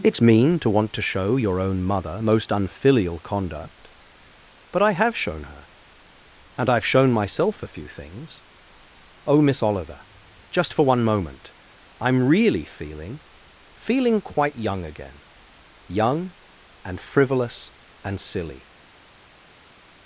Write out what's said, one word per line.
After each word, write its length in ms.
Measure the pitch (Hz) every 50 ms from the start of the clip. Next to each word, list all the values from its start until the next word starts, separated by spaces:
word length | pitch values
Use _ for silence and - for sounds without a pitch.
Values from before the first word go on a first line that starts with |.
| -
It's 180 | 220 - -
mean 360 | 117 117 113 110 123 156 175 156
to 100 | - 117
want 240 | 98 107 110 107 -
to 80 | 110
show 340 | 101 - - 98 95 101 123
your 240 | 135 117 101 90 92
own 240 | 95 95 95 92 90
mother 380 | 90 98 95 87 90 82 104
most 320 | 113 110 110 113 - -
unfilial 680 | 107 101 98 90 - - - 135 139 117 92 85 85 82
conduct! 680 | - - 104 101 95 85 78 76 80 - - - - - - - - - - - - - - - - - - - - -
But 100 | - 180
I 120 | 202 214
have 240 | 190 151 214 240 226
shown 280 | - - - 78 78 73
her. 220 | 71 73 71 - - - - - - - - - - - - - - - - - - -
And 120 | - 123 127
I've 160 | 123 113 -
shown 260 | - - 131 135 131
myself 520 | 120 110 104 98 - - 165 214 - -
a 100 | - -
few 160 | - - 76 -
things! 540 | - - 71 71 87 110 160 - - - - - - - - - - - - - - - - - - - -
Oh, 140 | 147 143 151
Miss 200 | 151 139 127 -
Oliver, 420 | 117 107 104 95 85 78 76 - - - - - - - - - - -
just 200 | - 180 170 -
for 120 | - - 151
one 180 | 131 127 123
moment 480 | 117 110 107 104 87 73 65 65 - - - - - - - - - - - -
I'm 240 | 110 123 127 127
really 400 | 123 131 156 208 233 214 131 85
feeling 560 | 73 - - - 82 76 78 76 78 92 127 156 - - - - - - - - - - -
feeling 460 | - - - 240 269 254 240 226 208
quite 340 | - - - 147 143 147 -
young 300 | 123 107 104 98 95 85
again 380 | 78 - - 69 67 67 - - - - - - - - - - - - - -
young 460 | - 87 104 110 120 139 160 180 185 - - - - - - - - - - -
and 160 | 98 90 90
frivolous 680 | - - - 139 139 127 135 127 120 117 - - - - - - - - - - -
and 140 | 98 101 92
silly. 480 | - - - 98 85 78 67 67 - - - - - - - - - - - - - - - - - - - - - - - - - - - - -